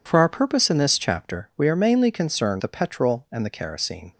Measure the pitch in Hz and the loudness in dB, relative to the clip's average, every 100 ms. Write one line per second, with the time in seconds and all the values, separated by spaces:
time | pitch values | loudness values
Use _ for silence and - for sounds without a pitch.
0 | - 165 165 - 269 285 - 156 143 - | 4 4 4 2 0 0 2 2 2 2
1 | - 85 - 90 - - 151 165 214 247 | 0 -2 -4 -10 -10 0 0 2 2 4
2 | 240 214 160 - 107 95 - - 175 - | 2 0 -4 0 0 0 -4 -4 -4 0
3 | 123 120 - 117 104 - 80 78 - 85 | 0 0 -6 -6 -6 -6 -10 -8 -8 -8
4 | 87 | -14